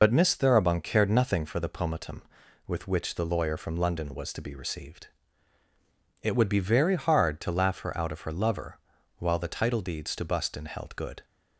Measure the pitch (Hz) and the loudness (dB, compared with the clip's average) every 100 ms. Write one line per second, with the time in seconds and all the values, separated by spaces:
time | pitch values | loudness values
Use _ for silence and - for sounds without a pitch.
0 | 104 127 180 - 135 120 90 87 - 110 | 6 6 4 2 4 6 4 0 2 2
1 | 101 113 123 90 76 87 82 - 85 80 | 4 4 2 0 -2 -4 -4 -2 -2 -2
2 | - 73 - _ - _ - 87 - 90 | -8 -12 -16 _ -20 _ -6 -4 0 -2
3 | - - 82 85 80 78 - 82 87 82 | -2 -4 0 2 0 -2 -2 0 0 0
4 | 73 73 71 - 73 67 65 - 71 - | -4 -6 -8 -8 -10 -8 -8 -8 -12 -16
5 | - _ _ _ _ _ _ _ _ _ | -20 _ _ _ _ _ _ _ _ _
6 | _ _ 110 113 104 101 92 120 165 180 | _ _ -2 2 4 2 4 2 4 0
7 | - 147 85 76 - 87 95 - 87 - | 2 4 4 0 -2 2 0 0 -6 -2
8 | 82 80 - 80 110 104 55 - _ _ | -4 -4 -6 0 0 0 -8 -14 _ _
9 | _ _ 87 85 85 - 117 110 90 80 | _ _ 0 0 -2 -2 0 0 -2 -6
10 | 76 - 85 87 - 78 78 - - - | -6 -6 -2 -2 -2 -6 -8 -8 -10 -6
11 | 71 - _ _ _ | -8 -8 _ _ _